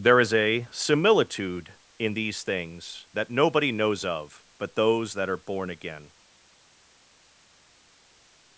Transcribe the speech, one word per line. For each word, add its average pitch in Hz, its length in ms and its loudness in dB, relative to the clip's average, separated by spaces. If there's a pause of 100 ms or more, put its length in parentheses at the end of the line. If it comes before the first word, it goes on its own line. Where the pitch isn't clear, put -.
There 123 160 8
is 113 140 2
a 113 380 2
similitude 139 1000 0 (260)
in 110 160 -4
these 107 300 -6
things 85 720 -8
that 107 160 -4
nobody 147 440 2
knows 107 320 0
of 78 400 -8 (120)
but - 200 -8
those 113 380 2
that 95 140 -2
are 92 140 -4
born 95 260 -6
again. 78 420 -14 (2500)